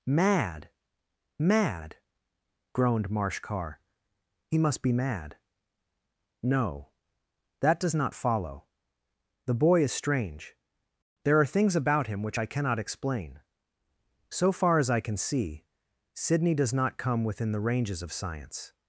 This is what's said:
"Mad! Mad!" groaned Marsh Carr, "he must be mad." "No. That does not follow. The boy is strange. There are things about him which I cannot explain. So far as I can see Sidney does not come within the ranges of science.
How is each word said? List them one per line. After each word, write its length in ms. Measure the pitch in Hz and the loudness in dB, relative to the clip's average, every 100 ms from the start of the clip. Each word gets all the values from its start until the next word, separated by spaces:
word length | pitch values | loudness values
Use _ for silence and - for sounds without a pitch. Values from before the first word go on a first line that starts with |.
"Mad! 640 | - 147 190 190 98 78 - _ _ _ _ _ _ - | 0 2 4 2 0 -6 -16 _ _ _ _ _ _ 0
Mad!" 600 | 160 220 180 85 78 - _ _ _ _ _ _ _ | 2 4 2 -2 -10 -16 _ _ _ _ _ _ _
groaned 360 | - 123 113 98 | 0 2 2 0
Marsh 300 | 107 98 - | -2 -2 -4
Carr, 400 | - 104 82 - _ _ _ _ _ _ _ | -6 -6 -6 -10 _ _ _ _ _ _ _
"he 80 | 160 | 0
must 240 | 156 131 | 0 0
be 100 | 131 | 0
mad." 460 | 120 135 98 76 - _ _ _ _ _ _ _ _ _ _ | 0 0 -4 -8 -16 _ _ _ _ _ _ _ _ _ _
"No. 480 | 120 135 104 71 - _ _ _ _ _ _ _ | -2 0 0 -4 -14 _ _ _ _ _ _ _
That 200 | 139 170 | 2 2
does 140 | 180 | 0
not 220 | 156 127 | 0 -2
follow. 500 | - 123 110 80 71 _ _ _ _ _ _ _ _ | -2 -2 0 -2 -10 _ _ _ _ _ _ _ _
The 80 | - | -4
boy 300 | 117 156 175 | 2 4 4
is 80 | 139 | 4
strange. 680 | - - 143 98 76 - _ _ _ _ _ _ _ | 0 -2 -2 -2 -10 -16 _ _ _ _ _ _ _
There 160 | 143 156 | 2 4
are 60 | |
things 300 | 143 196 214 | 4 2 2
about 320 | 170 139 147 113 | 2 2 0 0
him 160 | 101 | -4
which 160 | 107 117 | -4 -4
I 80 | 110 | -4
cannot 340 | 143 143 110 | -2 -2 -2
explain. 640 | 107 - 135 127 78 67 _ _ _ _ _ _ _ _ _ | -4 -6 -4 -4 -6 -14 _ _ _ _ _ _ _ _ _
So 220 | - 185 | 0 0
far 280 | 185 180 160 | 2 4 4
as 100 | 127 | 4
I 100 | 117 | 0
can 180 | 110 104 | 0 -4
see 480 | - 143 90 76 _ _ _ _ _ | -2 -2 -2 -6 _ _ _ _ _
Sidney 400 | - - 160 170 | -12 0 2 2
does 200 | 151 127 | 2 0
not 240 | 131 127 - | 0 -2 -2
come 260 | 131 117 | -2 0
within 280 | 113 101 110 | 0 -2 -2
the 80 | 107 | 0
ranges 420 | 110 123 110 87 | 0 0 -2 -4
of 100 | 85 | -6
science. 640 | - 92 78 65 - - _ | -8 -8 -8 -12 -16 -16 _